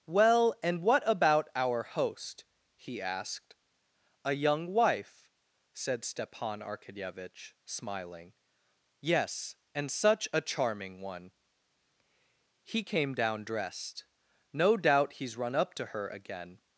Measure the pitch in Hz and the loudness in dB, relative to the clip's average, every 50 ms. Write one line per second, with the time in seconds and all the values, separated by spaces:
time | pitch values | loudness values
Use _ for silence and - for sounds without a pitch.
0 | _ - 160 196 214 226 233 233 233 233 - _ - 175 180 170 170 208 254 277 | _ 0 4 6 6 8 8 6 4 4 2 _ -2 -2 0 2 4 4 4 4
1 | - 220 220 175 180 156 151 151 151 - _ 127 127 127 120 117 113 - - 170 | 4 2 2 4 6 6 6 4 2 0 _ 0 0 2 0 -2 -4 -4 -2 0
2 | 139 110 95 - - - - - - _ _ _ _ _ _ _ - - 123 101 | 0 0 -2 -6 -14 -14 -14 -16 -20 _ _ _ _ _ _ _ -12 -10 -8 -6
3 | 95 92 92 95 101 - - - _ _ - _ _ _ _ _ _ _ _ _ | -4 -4 -4 -4 -6 -8 -10 -12 _ _ -20 _ _ _ _ _ _ _ _ _
4 | _ _ _ _ _ 139 143 143 143 147 147 156 170 175 190 220 233 185 123 104 | _ _ _ _ _ -4 -2 2 2 2 2 2 -2 0 2 4 4 4 2 0
5 | 101 - - - _ _ _ _ _ _ _ _ _ _ _ - - 139 127 117 | -4 -12 -20 -20 _ _ _ _ _ _ _ _ _ _ _ -8 -4 -4 -4 -4
6 | - - - - 110 _ - - 123 110 107 104 104 104 104 - - - 101 101 | -4 -8 -8 -8 -10 _ -8 -6 -6 -6 -6 -6 -6 -8 -8 -8 -10 -14 -10 -8
7 | 95 92 87 92 92 92 _ - - - _ _ _ - - - 127 104 98 95 | -8 -8 -8 -10 -12 -12 _ -16 -18 -18 _ _ _ -12 -10 -8 -6 -6 -6 -6
8 | 90 87 87 85 85 90 _ _ _ _ _ _ _ _ _ _ _ _ _ _ | -6 -8 -12 -14 -16 -18 _ _ _ _ _ _ _ _ _ _ _ _ _ _
9 | - 151 170 151 110 - - - - - - _ _ _ _ 147 147 135 - - | -2 0 2 2 0 -2 -6 -10 -10 -12 -14 _ _ _ _ -6 -6 -4 -4 2
10 | - 214 214 214 - - - 160 151 - - 156 135 117 107 104 98 95 92 92 | 4 4 4 4 0 -2 -2 -2 -2 -2 -2 0 0 0 0 -4 -10 -12 -12 -12
11 | 95 95 92 87 90 95 _ _ _ _ _ _ _ _ _ _ _ _ _ _ | -12 -10 -10 -12 -14 -16 _ _ _ _ _ _ _ _ _ _ _ _ _ _
12 | _ _ _ _ _ _ _ _ _ _ _ _ _ - - 226 202 - 214 170 | _ _ _ _ _ _ _ _ _ _ _ _ _ -4 -4 -4 -4 0 0 0
13 | 143 139 131 120 117 113 107 107 104 107 113 107 95 90 - - - - - - | 0 0 0 0 0 0 0 -4 -6 -4 -4 -4 -4 -6 -8 -10 -12 -12 -14 -16
14 | - _ _ _ _ _ _ _ _ _ - 143 165 202 233 214 156 156 143 139 | -20 _ _ _ _ _ _ _ _ _ -2 2 4 4 4 4 4 6 6 6
15 | 143 - - - 135 123 113 117 123 120 127 147 180 - - - 123 - - 107 | 4 2 -2 -10 -8 -8 -6 -4 -4 0 0 0 0 0 -4 -8 -8 -6 -6 -6
16 | 101 95 - 101 _ - 98 90 87 90 90 98 _ _ _ | -6 -6 -8 -12 _ -10 -10 -10 -10 -12 -16 _ _ _ _